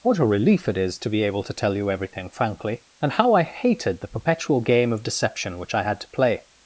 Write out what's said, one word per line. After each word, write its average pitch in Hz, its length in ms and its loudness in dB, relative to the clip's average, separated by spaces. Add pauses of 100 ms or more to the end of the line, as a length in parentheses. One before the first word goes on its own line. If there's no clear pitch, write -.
What 233 140 2
a 156 80 4
relief 113 420 4
it 95 100 -2
is 92 200 -2
to - 120 -6
be 107 140 0
able 101 200 0
to - 100 -8
tell 101 220 0
you 101 160 0
everything 95 380 -6
frankly, 107 520 -4 (200)
and 143 100 0
how 233 240 2
I 175 80 4
hated 156 580 -2
the - 60 -10
perpetual 151 520 0
game 120 320 2
of 110 120 -2
deception 107 560 -4
which - 160 -8
I 104 80 0
had 101 180 -2
to - 60 -14
play. 123 360 0 (220)